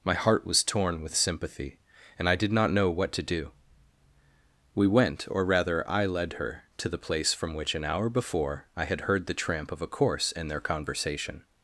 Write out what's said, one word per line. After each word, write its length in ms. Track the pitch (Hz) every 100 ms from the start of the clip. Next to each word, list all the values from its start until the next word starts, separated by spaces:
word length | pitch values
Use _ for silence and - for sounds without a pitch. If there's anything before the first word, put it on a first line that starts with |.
My 100 | 95
heart 320 | 87 110 110
was 180 | 85 85
torn 380 | - 104 92 82
with 140 | 78
sympathy, 640 | - - 82 80 - 69 - _ - - -
and 100 | 90
I 80 |
did 160 | 92 104
not 200 | 110 107
know 180 | 98 95
what 220 | 85 92
to 80 | -
do. 300 | 80 85 71 _ _ - _ _ _ _ _ _ _ _ _
We 140 | 104 101
went, 400 | 113 98 73 -
or 160 | 95
rather 420 | 95 92 87 82 -
I 160 | 101
led 280 | 101 87 85
her, 300 | - 62 - _ -
to 120 | 87
the 80 | 80
place 360 | - 80 76
from 240 | - 82
which 200 | 78 76
an 80 | 80
hour 260 | 76 82 113
before 580 | 123 - 85 71 71 - -
I 80 |
had 160 | 80 85
heard 240 | - 98
the 80 | 85
tramp 380 | - - 80 76
of 100 | 80
a 60 | 82
course 440 | - 131 73 -
and 180 | - 80
their 120 | 76
conversation. 840 | - 80 73 78 - 73 - 82 _ _